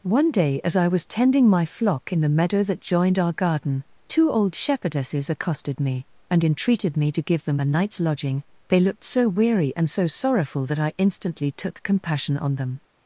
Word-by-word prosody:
"One 265 Hz, -, +2 dB
day 150 Hz, -, +1 dB
as 170 Hz, -, +1 dB
I 180 Hz, -2 st, +3 dB
was 175 Hz, -2 st, +2 dB
tending 255 Hz, +2 st, +4 dB
my 180 Hz, -5 st, +5 dB
flock 170 Hz, -, -3 dB
in 170 Hz, -3 st, +1 dB
the 150 Hz, -1 st, +2 dB
meadow 175 Hz, +5 st, +2 dB
that 195 Hz, -2 st, -4 dB
joined 185 Hz, +1 st, +1 dB
our 170 Hz, -1 st, +1 dB
garden 150 Hz, -6 st, -2 dB, 0.2 s
two 320 Hz, -1 st, +3 dB
old 205 Hz, -5 st, +1 dB
shepherdesses 150 Hz, -, -1 dB
accosted 150 Hz, -4 st, -3 dB
me, 130 Hz, -2 st, -3 dB, 0.2 s
and 175 Hz, -2 st, +2 dB
entreated 175 Hz, +2 st, +1 dB
me 150 Hz, 0 st, +1 dB
to 165 Hz, -, -1 dB
give 165 Hz, 0 st, -2 dB
them 145 Hz, -2 st, -1 dB
a 140 Hz, -, -1 dB
night's 175 Hz, +9 st, 0 dB
lodging: 145 Hz, -4 st, -2 dB, 0.3 s
they 185 Hz, -, +5 dB
looked 190 Hz, +3 st, 0 dB
so 245 Hz, -2 st, +3 dB
weary 210 Hz, -, +1 dB
and 165 Hz, -1 st, 0 dB
so 175 Hz, +4 st, +2 dB
sorrowful 160 Hz, -, 0 dB
that 150 Hz, +3 st, -3 dB
I 155 Hz, 0 st, -1 dB
instantly 180 Hz, -6 st, -1 dB
took 190 Hz, +7 st, -8 dB
compassion 170 Hz, -8 st, -1 dB
on 140 Hz, -1 st, -2 dB
them. 130 Hz, 0 st, -6 dB
170 Hz, 200 wpm, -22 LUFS, 145-195 Hz, 0.3 s, my